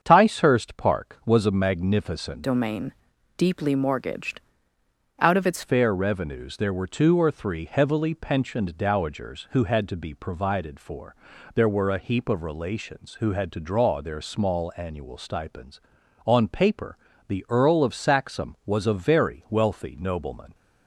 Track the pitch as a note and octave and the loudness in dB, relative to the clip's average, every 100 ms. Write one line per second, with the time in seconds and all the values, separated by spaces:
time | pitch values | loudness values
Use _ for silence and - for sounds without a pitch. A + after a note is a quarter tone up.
0 | - E3+ A3 - D#3+ A#2+ - - G2+ C#2 | 8 8 8 4 4 4 0 -2 0 0
1 | - - - A2+ G#2 G2 F#2+ F2+ F#2 G#2 | -4 -10 2 4 4 2 0 0 0 0
2 | - E2 - D2+ D#2 B2 A2+ G#2+ C3 _ | -2 -8 -8 -6 -2 -2 -2 -4 -8 _
3 | _ _ _ - F3+ F3 D3 C#3 C3+ C3 | _ _ _ -2 -2 0 -2 0 0 -2
4 | F2 - - - _ _ _ _ _ _ | -4 -6 -10 -12 _ _ _ _ _ _
5 | _ - D#3+ F#3 F#3 - - B2+ A#2+ F#2 | _ 2 4 4 0 -4 0 2 4 2
6 | G2 F#2+ D#2+ C2 B1 - G#2 F#2 F#2 - | -2 -2 -6 -8 -12 -4 -4 -2 -6 0
7 | D#3 F3 D#3+ - G#2 E2 - - C#3+ D3+ | 2 4 2 -2 -6 -6 -4 0 2 0
8 | D#3+ E3 - C3+ B2+ B2+ F#2 E2 G2+ G#2 | -2 -6 -2 -2 -2 -4 -6 -2 0 0
9 | D#2 C#2+ A1+ C2 - C3+ G2 A2 G2+ F2 | -2 -6 -14 -16 -2 0 2 0 -2 -6
10 | E2 C#2+ - E2+ G2 G2+ D#2 D2 - C#2+ | -8 -10 -10 -4 -2 -2 -6 -14 -12 -12
11 | - - - - - - A2+ G2+ G2 F#2+ | -12 -20 -20 -20 -6 2 2 2 0 -2
12 | - A#2 - G2 E2 D#2 E2+ A2 - - | -2 -2 0 -4 -4 -6 -6 -6 -8 -16
13 | - - A2 G2 F#2 F2 D#2+ G#2 A#2+ D2 | -18 -4 -2 -2 -4 -6 -4 0 2 0
14 | D2+ D#2 - - G2 F2 E2+ - E2+ D2+ | -6 -10 -8 -2 0 0 -4 -8 -10 -10
15 | C2 B1 - F2+ D#2+ - C2 - _ _ | -14 -16 -8 -8 -8 -14 -18 -20 _ _
16 | _ _ - A#2+ A2 - G3 - - - | _ _ 2 4 4 2 0 0 -12 -14
17 | _ _ - G2 - A#2+ C#3 E3 C3 - | _ _ -6 -6 0 2 4 4 2 0
18 | - C#3 - - D#2 - - G#2 G2 G2 | 2 2 0 -8 -8 -10 -2 0 2 0
19 | F2 D#3+ G2 - _ G#2+ A2 - D#2+ B1+ | 2 4 2 -2 _ 0 2 0 -12 -6
20 | F#2 F2+ D2+ A#1+ C2 _ _ _ | -4 -4 -6 -10 -18 _ _ _